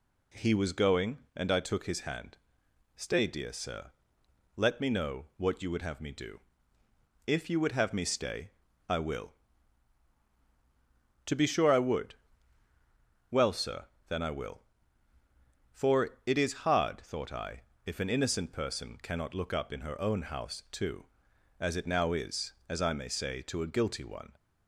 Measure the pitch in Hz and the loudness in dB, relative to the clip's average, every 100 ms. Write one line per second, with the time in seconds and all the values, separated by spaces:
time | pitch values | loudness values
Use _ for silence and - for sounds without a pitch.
0 | _ _ _ - 113 104 98 87 98 90 | _ _ _ -2 4 4 4 4 6 6
1 | 101 143 _ - 90 92 - 98 - 87 | 4 -4 _ -6 0 0 2 -4 -2 -6
2 | - 62 - - _ _ _ _ _ - | -6 -10 -12 -20 _ _ _ _ _ -16
3 | - 143 98 76 60 - - 53 - _ | -2 0 0 -2 -8 -8 -10 -10 -12 _
4 | _ _ _ _ _ - 110 123 135 104 | _ _ _ _ _ 0 0 2 0 0
5 | 76 67 76 - 90 90 92 85 85 71 | -2 -6 -12 0 0 0 -4 -4 -4 -8
6 | 76 69 57 52 _ _ _ _ _ _ | -10 -10 -12 -14 _ _ _ _ _ _
7 | _ _ - 156 - 165 156 127 107 101 | _ _ 0 0 2 0 2 2 2 2
8 | 85 - 65 55 82 _ _ _ - 87 | -2 -2 -4 -6 -8 _ _ _ -2 0
9 | 78 65 50 _ _ _ _ _ _ _ | 0 -4 -6 _ _ _ _ _ _ _
10 | _ _ _ _ _ _ _ _ _ _ | _ _ _ _ _ _ _ _ _ _
11 | _ _ - 139 151 - 156 131 127 107 | _ _ -4 2 2 4 6 6 6 2
12 | - - _ _ _ _ _ _ _ _ | 0 -16 _ _ _ _ _ _ _ _
13 | _ _ _ 127 117 87 - 50 - _ | _ _ _ 4 4 4 -6 -6 -12 _
14 | _ 82 80 71 55 50 _ _ _ _ | _ -2 -2 -4 -8 -10 _ _ _ _
15 | _ _ _ _ _ _ _ - 135 135 | _ _ _ _ _ _ _ 0 4 4
16 | 120 - - 135 139 - 165 131 62 - | 2 -4 0 2 2 0 4 4 4 -4
17 | - 80 67 67 50 57 _ _ - - | -10 -8 -6 -6 -8 -10 _ _ -10 -4
18 | 95 127 127 - 87 - 69 - 62 58 | -2 0 0 -2 -4 -6 -6 -6 -10 -14
19 | - 85 78 92 87 80 - 73 76 71 | -6 -4 -4 -4 -2 -4 -4 -8 -8 -2
20 | 104 104 76 71 58 - _ - 90 50 | -2 -2 -4 -8 -8 -12 _ -4 -4 -4
21 | - _ _ _ _ _ 90 85 85 90 | -14 _ _ _ _ _ -2 -2 0 2
22 | 85 85 53 - - _ - 85 85 76 | 2 0 -2 -6 -8 _ -8 0 0 0
23 | 64 - 69 64 - 85 82 117 110 - | -4 -4 -4 -6 -6 -4 -2 0 0 -2
24 | 60 50 50 _ _ _ | -10 -12 -14 _ _ _